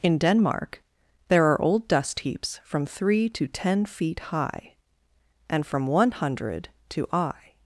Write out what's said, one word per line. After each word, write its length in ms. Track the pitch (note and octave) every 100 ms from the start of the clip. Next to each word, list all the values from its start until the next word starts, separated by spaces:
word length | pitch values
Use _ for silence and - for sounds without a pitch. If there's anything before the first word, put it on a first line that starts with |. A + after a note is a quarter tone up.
In 160 | F3 D#3+
Denmark 640 | E3+ A3 F3+ - - - _ _ _ _ _
there 180 | F3
are 160 | D#3 D3
old 260 | D#3 G#3+ A3+
dust 340 | D3 C3+ -
heaps 380 | C#3 - - -
from 240 | _ D3+ D3
three 420 | - G3 G#3+ A3+
to 180 | - C3+
ten 380 | - F#3 G3
feet 340 | G#3 - D#3+ -
high, 540 | - D#3+ C#3 - - _ _ _ _ _ _ _ -
and 160 | D#3+
from 220 | D3 C#3
one 260 | C3+ D#3 A#3+
hundred 580 | - C#3+ B2+ A2 E2+ - _ _
to 180 | - -
i. 400 | F3 D#3+ - _ _